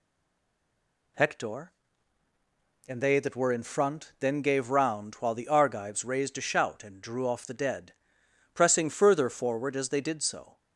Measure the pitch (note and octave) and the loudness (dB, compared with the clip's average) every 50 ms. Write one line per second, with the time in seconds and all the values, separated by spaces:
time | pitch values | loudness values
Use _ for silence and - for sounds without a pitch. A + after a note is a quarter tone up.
0 | _ _ _ _ _ _ _ _ _ _ _ _ _ _ _ _ _ _ _ _ | _ _ _ _ _ _ _ _ _ _ _ _ _ _ _ _ _ _ _ _
1 | _ _ _ - C#3+ D3+ - - B2+ A2 G#2+ C3 E3 - _ _ _ _ _ _ | _ _ _ 2 2 2 2 -8 -8 -8 -8 -10 -12 -16 _ _ _ _ _ _
2 | _ _ _ _ _ _ _ _ _ _ _ _ _ _ _ _ _ - C3 A#2+ | _ _ _ _ _ _ _ _ _ _ _ _ _ _ _ _ _ -10 -6 0
3 | C#3 C#3 C#3 C#3 - C#3 - A#2+ C3 B2+ B2 A#2+ A2+ - - D#3 C#3+ C3+ D3+ D#3+ | 2 2 2 2 2 -2 -4 0 0 0 0 -2 -4 -6 -2 0 0 0 -2 -6
4 | - - _ _ - C3+ C#3+ D3 C3+ C#3+ C#3 C#3 B2 A#2 C3+ C#3 C3+ B2 G#2+ G#2 | -14 -20 _ _ -2 0 0 0 2 2 2 2 0 2 2 2 2 2 0 -4
5 | G#2 G#2+ G#2+ - B2+ A#2 A2+ A#2 A#2+ - D3+ D3+ D3 C3 A2 G#2+ G2+ G#2 G#2 - | -8 -14 -10 -4 -4 -4 -2 -4 -2 2 4 4 4 4 2 -6 -8 -8 -8 -8
6 | A2+ A#2 B2+ C3+ C#3 C3 - C#3 - - - F3+ D3 G#2+ - - - G#2+ F#2+ G2 | -6 -4 -2 -2 -2 -4 -6 -8 -6 -2 0 0 0 0 -2 -10 -18 -18 -18 -16
7 | F#2+ A2+ A#2 B2+ C3 B2 A#2+ A2+ - - B2 A2 C#3+ C3 A2 F2+ F2 - _ _ | -12 -8 -6 -4 -2 -2 -2 -4 -6 -12 -6 -4 -4 -4 -4 -6 -10 -18 _ _
8 | _ _ _ _ _ _ _ _ _ _ _ - F3 E3+ - F#3 D#3+ D3 - - | _ _ _ _ _ _ _ _ _ _ _ 4 4 4 6 2 0 -2 2 6
9 | G3+ G#3 G3 D3+ C3 A#2 - - B2+ A#2+ A#2 A2+ B2 C#3 B2+ C3+ C3+ B2+ D3 C#3+ | 6 6 8 6 2 0 -2 -2 -2 -2 -2 -2 -4 -4 -4 -4 -4 -2 -2 -2
10 | C3+ D#3 D#3+ D3+ - - - D#2+ - - _ _ _ _ _ | -2 -2 -4 -4 -4 -6 -6 -8 -16 -20 _ _ _ _ _